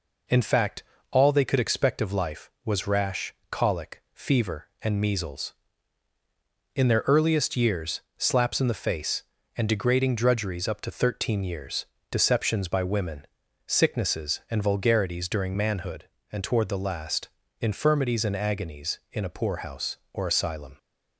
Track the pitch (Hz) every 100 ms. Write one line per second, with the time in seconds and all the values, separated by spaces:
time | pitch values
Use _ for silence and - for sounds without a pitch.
0 | _ _ _ 127 - 123 104 - _ _
1 | _ 131 143 143 131 127 113 - 135 -
2 | 98 98 82 76 - _ 110 101 - 101
3 | 98 92 - _ _ - 113 90 78 -
4 | _ - - 135 101 78 - _ 110 101
5 | 104 95 82 67 - _ _ _ _ _
6 | _ _ _ _ _ _ _ - 127 110
7 | - 147 160 156 - 123 117 87 78 -
8 | _ _ - 127 120 - 127 110 - 82
9 | - - _ _ _ - 107 107 123 127
10 | 131 113 123 120 98 90 98 107 - -
11 | 123 - - 104 95 82 65 - - _
12 | _ 107 - 123 - 107 90 95 92 101
13 | 87 73 - _ _ _ - - 160 -
14 | 98 - 76 - _ 110 101 101 113 113
15 | 92 87 87 104 92 95 107 101 90 78
16 | - _ _ 104 - 120 101 95 98 85
17 | 80 - - _ _ _ 110 98 151 151
18 | 127 117 107 98 104 98 82 73 73 -
19 | _ 110 95 - 110 87 78 67 - -
20 | _ - 92 - 87 78 69 67 _ _
21 | _